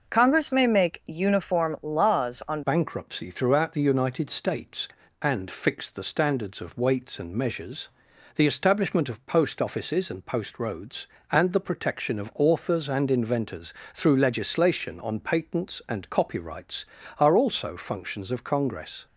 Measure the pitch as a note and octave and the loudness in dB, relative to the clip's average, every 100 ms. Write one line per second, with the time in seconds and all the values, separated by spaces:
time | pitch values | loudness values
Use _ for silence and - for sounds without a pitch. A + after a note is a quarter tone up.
0 | _ A3+ B3 D#4 D4 C4+ B3+ G#3 F3 - | _ 4 4 4 2 2 4 4 2 -2
1 | - D#3 G3 G3 - F3 E3 D#3 D3+ D3+ | -12 -2 2 2 2 0 0 -2 -2 2
2 | G#3+ E3+ B2 A#2+ - D#3 C#3 D#3 - G2+ | 4 2 0 -2 -2 -4 0 2 0 -4
3 | - - F2+ - B2 C#3+ D#3+ D3+ C#3+ C3+ | -8 -10 -10 -2 2 4 2 0 2 2
4 | B2+ B2 C#3+ - - E3 - - - - | 0 -2 -6 -4 -4 -4 -8 -10 -10 -12
5 | _ _ D3 A#2 F#2 - - - - - | _ _ -2 -2 -4 0 -2 0 -10 -8
6 | F#2 - D3+ C3+ G2+ - F2 - B2 C3 | -4 0 2 0 -4 -8 -10 0 2 2
7 | - - E2+ G2+ B2+ - F2+ D3 - _ | -2 -10 -6 -2 -2 -4 -10 -10 -12 _
8 | _ _ - - D3+ - F#3+ G#3 G3 F3+ | _ _ -10 2 2 4 2 2 2 0
9 | C3 A2 - E3+ C#3+ - A2 A2 - E3+ | 0 -6 0 2 2 -2 -4 -4 -2 -4
10 | F#3 F#2+ - B2 G#2 - A2+ E2+ G#2+ - | -4 -10 -4 -4 -4 -6 -6 -6 -10 -12
11 | - - _ D3 F3+ F#3 - E3 C#3+ - | -14 -20 _ 4 4 0 -2 -4 -4 -4
12 | - G#2+ G2+ - D3 E3 - E3+ C#3+ C#3 | -4 -4 -6 2 4 4 2 -2 0 0
13 | C#3 B2+ A2 A#2+ G#2+ F2 E2+ - - - | 2 2 2 0 -2 -8 -12 -16 -18 0
14 | E3 C3+ C3 A#2 G2+ - F3 - - E2+ | 4 6 4 2 -4 2 2 2 -8 -8
15 | A2+ A2 - E3 - E3+ F#3 - - G#2+ | -4 -4 0 -2 0 -4 -4 -10 -6 -6
16 | - - E3+ G2 E2 D#2 - - - - | -2 0 0 -4 -8 -14 -10 -12 -12 -20
17 | - - D3 F#3 C4+ - E2 F2 - G2+ | -20 2 6 6 4 0 -6 -10 -8 -8
18 | F2 G#2+ F#2+ B2 - C#3+ C#3 F2 - - | -6 -8 -6 -6 -2 0 0 -4 -10 -14
19 | - | -16